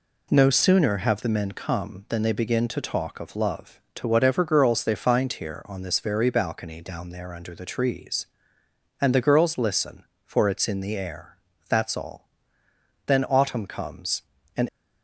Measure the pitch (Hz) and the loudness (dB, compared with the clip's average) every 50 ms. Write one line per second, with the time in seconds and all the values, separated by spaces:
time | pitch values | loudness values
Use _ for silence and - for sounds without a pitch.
0 | _ _ _ _ _ _ 147 139 135 135 131 - - 185 185 190 160 113 101 95 | _ _ _ _ _ _ 6 6 6 6 4 4 4 4 6 6 4 2 0 2
1 | 95 120 107 - - 120 107 107 104 98 - - - - 131 104 90 92 98 92 | 2 0 0 2 0 0 0 0 0 -2 -6 -6 -4 -2 -2 -2 -2 -6 -10 -14
2 | 101 _ - 110 107 113 110 120 117 110 117 113 120 117 - 143 - - - 95 | -6 _ -2 0 0 0 0 0 0 0 2 0 0 0 -2 -6 -6 -4 -4 -4
3 | 80 80 - - 85 - - 104 110 101 82 - - - - _ _ _ _ - | -4 -4 -8 -10 -12 -8 -4 -2 -2 -2 -2 -4 -10 -18 -20 _ _ _ _ -8
4 | - 113 113 117 127 131 131 - 175 - 156 151 139 120 117 - - - 107 - | -2 2 2 4 4 4 2 2 0 2 4 4 4 4 2 0 0 -2 -2 0
5 | - 127 120 123 131 123 - - 87 78 80 87 - - 98 95 92 92 - - | 2 2 2 2 2 -2 -6 -8 -8 -8 -10 -10 -12 -10 -10 -8 -6 -4 -4 -4
6 | - 110 104 107 117 127 123 120 98 82 80 - - 82 80 82 82 - 87 85 | -2 -2 0 2 0 2 2 0 -2 -2 -6 -8 -10 -12 -12 -10 -10 -10 -10 -10
7 | 87 90 87 90 87 90 87 85 87 87 87 82 92 - - - 127 127 95 82 | -10 -10 -10 -10 -10 -10 -10 -10 -12 -12 -12 -12 -12 -8 -4 -2 -2 -2 -2 -4
8 | - - - - - _ _ _ _ _ _ _ _ _ _ _ _ _ _ _ | -10 -8 -8 -8 -8 _ _ _ _ _ _ _ _ _ _ _ _ _ _ _
9 | 139 131 123 131 123 147 143 151 170 160 - - 117 107 95 - - - - 85 | 0 2 2 4 4 6 6 6 4 2 0 -2 -2 0 0 -2 -6 -6 -10 -18
10 | _ _ _ _ _ _ - 127 107 101 95 - - - 101 98 95 101 107 98 | _ _ _ _ _ _ 0 2 2 2 0 -2 -4 -4 -2 -4 -4 -4 -4 -4
11 | 95 87 78 82 82 - _ _ _ _ _ _ _ _ - 110 110 - - - | -6 -6 -8 -10 -14 -18 _ _ _ _ _ _ _ _ 0 0 0 -2 -6 -8
12 | - 80 82 - _ _ _ _ _ _ _ _ _ _ _ _ _ _ _ _ | -8 -8 -14 -18 _ _ _ _ _ _ _ _ _ _ _ _ _ _ _ _
13 | _ - 139 135 135 - 135 135 139 - - 123 101 90 - - 85 76 76 - | _ 2 2 2 2 2 2 2 2 2 -2 -6 -6 -6 -6 -8 -8 -8 -8 -10
14 | - - - - _ _ _ _ _ _ _ - 123 - _ _ _ _ _ _ | -8 -6 -6 -8 _ _ _ _ _ _ _ -2 -2 -2 _ _ _ _ _ _